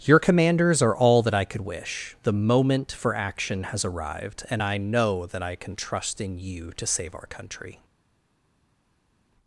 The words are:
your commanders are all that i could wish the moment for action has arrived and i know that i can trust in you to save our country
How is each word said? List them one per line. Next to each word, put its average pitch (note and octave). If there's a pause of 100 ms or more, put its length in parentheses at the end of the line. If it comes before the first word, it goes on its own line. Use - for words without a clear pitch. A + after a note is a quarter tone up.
your D3+
commanders E3+
are A2+
all A#2+
that A2
i G2
could -
wish -
the A#2
moment C3
for -
action G2+
has -
arrived F2
and A2
i G2+
know G2+
that F2+
i F2+
can F#2
trust -
in F#2+
you F2+
to -
save E2+
our -
country - (1700)